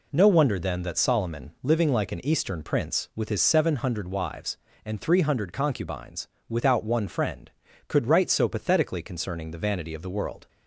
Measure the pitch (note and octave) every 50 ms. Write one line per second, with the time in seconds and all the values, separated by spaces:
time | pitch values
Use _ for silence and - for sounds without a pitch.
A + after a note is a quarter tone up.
0 | _ _ - C#3+ G3 G#3+ F#3 E3 D3 A#2+ G2+ F#2 E2+ F#2 F2+ F2+ F2 F2+ D#2+ -
1 | - - B2 A2 F#2 F2 D#2+ D2+ C2 C#2+ - _ - C3 D#3+ D#3 E3+ D3+ C3 A2
2 | G2+ - - - - C#3+ D#3 - - - F#2 E2 D2+ - - A#2+ E2 D#2 - -
3 | - _ _ A2+ A2 - A2 F#2+ - - - D#3 D3+ E3 D3+ A#2+ - C3 A#2 G#2
4 | F#2+ F2+ F#2+ G2 F2+ D#2 - - - - - _ _ _ _ _ _ G#2+ A2 G2+
5 | - D#3 E3+ F#3+ D#3 C#3+ C#3+ A#2 G#2 F2 - B2+ C#3 D3 B2 - F#2 D#2 D#2 A#1+
6 | A1+ A1 - - - _ _ _ _ _ A2+ A#2+ A#2+ C3+ B2+ G#2+ - A2 A#2 A#2
7 | G#2 F2 - - D3+ F#2+ C#2 B1+ - - _ _ _ _ - - _ _ - D3
8 | A#2+ A#2 D#3 F#3 F3+ - - - B2+ G2+ - A2+ - - F3+ F3 - - - F2
9 | E2+ - F2+ E2 - G2 F2 E2 D#2+ D#2+ D#2+ E2 G2 G#2 G2+ F2+ D#2+ D#2+ D#2 D#2
10 | E2+ F#2 F#2 G#2 F#2 C#2 - - - _ _ _ _